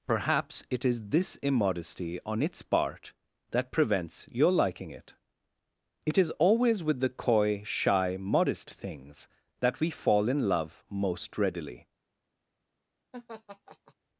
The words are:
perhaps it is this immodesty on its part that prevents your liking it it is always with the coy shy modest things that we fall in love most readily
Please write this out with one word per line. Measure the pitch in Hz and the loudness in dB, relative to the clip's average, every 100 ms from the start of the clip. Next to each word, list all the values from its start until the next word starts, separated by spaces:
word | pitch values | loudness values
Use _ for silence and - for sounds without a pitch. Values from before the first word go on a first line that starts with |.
| - | 0
perhaps | 110 147 151 - - - | 0 2 -2 -2 -10 -6
it | 123 | 0
is | 127 120 104 | 0 0 0
this | 147 190 - | 0 0 -2
immodesty | 143 131 101 87 82 - 85 87 | 0 2 2 0 -4 -6 -6 -6
on | - 110 | -4 -2
its | 156 - | -2 -4
part | - 95 71 85 - _ _ _ _ | 0 0 0 -6 -18 _ _ _ _
that | 123 127 | -4 -2
prevents | - 127 98 85 - - | 0 2 2 -2 -10 -8
your | 117 156 | 0 2
liking | 185 101 - 90 | 4 0 -2 -10
it | 65 - - _ _ _ _ _ _ _ _ | -12 -16 -20 _ _ _ _ _ _ _ _
it | - 175 | 0 2
is | 165 | 2
always | - 175 226 247 214 | 4 4 6 4 2
with | 156 135 | 0 2
the | 127 | 0
coy | - - 110 104 101 | 0 2 4 4 0
shy | 104 - 123 98 92 92 | -4 -2 2 2 2 -2
modest | 98 139 170 98 - | 0 2 2 -2 -8
things | - 101 76 69 73 - _ _ _ | -10 -10 -10 -14 -16 -18 _ _ _
that | 123 - | -2 0
we | 165 | -4
fall | - - 104 107 | 0 2 4 2
in | 143 110 | 0 0
love | 87 80 - _ | 0 -2 -12 _
most | 98 98 87 - - | -2 -2 -2 -6 0
readily | 98 87 71 60 _ _ _ _ _ _ _ _ _ _ _ _ _ 247 233 220 - 202 - - - _ _ | 0 0 -8 -12 _ _ _ _ _ _ _ _ _ _ _ _ _ -18 -14 -16 -16 -20 -20 -20 -20 _ _